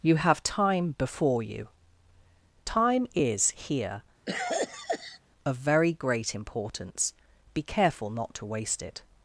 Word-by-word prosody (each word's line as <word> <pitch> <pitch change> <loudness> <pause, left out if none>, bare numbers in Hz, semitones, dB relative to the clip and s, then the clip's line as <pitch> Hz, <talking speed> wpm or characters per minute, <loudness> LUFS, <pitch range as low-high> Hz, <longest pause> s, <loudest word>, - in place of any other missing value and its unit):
You 165 0 +7
have 160 -2 +4
time 185 -6 +2
before 130 -2 +1
you. 105 0 -9 1.0
Time 245 +3 +4
is, 120 - +4
here, - - -4 1.5
of 135 -2 0
very 155 +5 +4
great 125 -9 -1
importance. 105 0 -3 0.4
Be 155 - -1
careful 150 - +1
not 115 +1 -6
to 110 - -9
waste 110 -1 -2
it." - - -12
145 Hz, 115 wpm, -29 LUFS, 115-170 Hz, 1.5 s, You